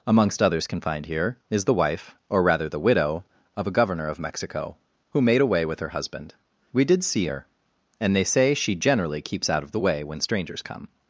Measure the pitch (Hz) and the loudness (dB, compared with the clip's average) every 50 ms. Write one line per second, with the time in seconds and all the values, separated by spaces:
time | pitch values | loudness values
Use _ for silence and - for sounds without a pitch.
0 | _ - 110 113 107 101 - - 107 92 85 80 - - - 85 - 82 78 76 | _ 4 4 4 4 4 2 2 2 2 2 0 -2 -4 -6 -4 -4 -4 -4 -4
1 | 73 78 80 78 82 113 - _ _ _ 107 104 95 139 123 90 80 76 80 92 | -6 -4 -2 -2 -2 -2 -4 _ _ _ -2 0 2 2 2 2 2 0 0 -4
2 | - - - _ _ _ 107 95 90 87 82 78 78 76 - 76 78 113 123 90 | -8 -18 -20 _ _ _ 0 2 4 4 4 2 0 -4 -4 0 2 2 2 4
3 | 76 76 78 87 - _ _ _ _ _ _ 101 90 98 92 117 120 95 90 80 | 2 0 -2 -6 -8 _ _ _ _ _ _ -6 -6 0 2 2 2 2 0 -4
4 | 78 78 76 78 78 78 - - - - - 80 76 82 - _ _ _ _ _ | -4 -6 -6 -6 -8 -8 -8 -8 -10 -6 -6 -6 -6 -8 -12 _ _ _ _ _
5 | _ _ - 147 127 117 117 127 139 120 98 85 82 78 80 - - 76 - 76 | _ _ -2 2 4 4 4 4 4 2 2 0 0 -2 -4 -6 -6 -6 -6 -8
6 | 73 - - 67 73 80 _ _ _ _ _ _ _ _ - 123 139 139 180 180 | -8 -8 -10 -12 -14 -14 _ _ _ _ _ _ _ _ 0 0 4 4 2 2
7 | 185 - - 113 90 76 69 69 - _ _ _ _ _ _ _ _ _ _ _ | 0 -4 -2 -2 -2 -2 -4 -6 -10 _ _ _ _ _ _ _ _ _ _ _
8 | 110 98 98 98 92 - - 135 131 135 147 139 - - 98 85 - 135 139 110 | 0 2 2 2 2 2 4 4 4 4 2 0 -2 -4 -2 0 2 2 2 2
9 | 87 78 73 76 - - - 87 - - 82 76 71 71 - 107 87 95 78 73 | 0 -2 -4 -6 -6 -6 -6 -4 -2 0 -2 -2 -2 -4 -4 0 0 0 0 0
10 | 76 73 76 76 - - 117 101 85 82 87 - - - - - - - _ _ | -4 -8 -6 -6 -4 -2 -2 -4 -4 -6 -10 -12 -12 -12 -14 -14 -14 -18 _ _
11 | _ | _